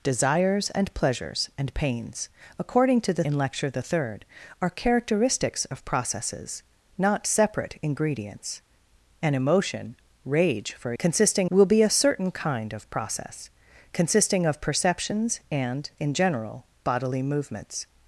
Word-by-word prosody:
Desires 180 Hz, -, +2 dB
and 195 Hz, -1 st, 0 dB
pleasures 120 Hz, -2 st, -1 dB
and 135 Hz, -3 st, -4 dB
pains, 120 Hz, -6 st, -4 dB, 0.3 s
according 255 Hz, -2 st, +3 dB
to 195 Hz, -, 0 dB
the 170 Hz, -, 0 dB
in 145 Hz, -1 st, -1 dB
Lecture 140 Hz, +1 st, -1 dB
the 130 Hz, -1 st, -5 dB
Third, 125 Hz, -, -3 dB, 0.4 s
are 180 Hz, -, +1 dB
characteristics 240 Hz, +3 st, +1 dB
of -, -, -12 dB
processes, -, -, -3 dB, 0.3 s
not 200 Hz, +2 st, +1 dB
separate 215 Hz, -1 st, +1 dB
ingredients. 145 Hz, -9 st, -4 dB, 0.6 s
An 155 Hz, -, +2 dB
emotion 135 Hz, -, +1 dB, 0.3 s
rage, 145 Hz, -, +1 dB
for 120 Hz, -, -6 dB
consisting 190 Hz, +1 st, +4 dB
will 200 Hz, +2 st, +8 dB
be 215 Hz, +3 st, +5 dB
a 215 Hz, -1 st, +6 dB
certain 195 Hz, -8 st, +4 dB
kind 115 Hz, -11 st, -4 dB
of 105 Hz, -, -13 dB
process, -, -, -6 dB, 0.5 s
consisting 190 Hz, +1 st, +4 dB
of 150 Hz, -2 st, 0 dB
perceptions 190 Hz, +8 st, 0 dB
and 135 Hz, 0 st, -3 dB
(in 145 Hz, -1 st, -2 dB
general) 130 Hz, -, -1 dB, 0.2 s
bodily 130 Hz, +1 st, -1 dB
movements. 140 Hz, -6 st, -5 dB
155 Hz, 130 wpm, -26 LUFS, 130-195 Hz, 0.6 s, will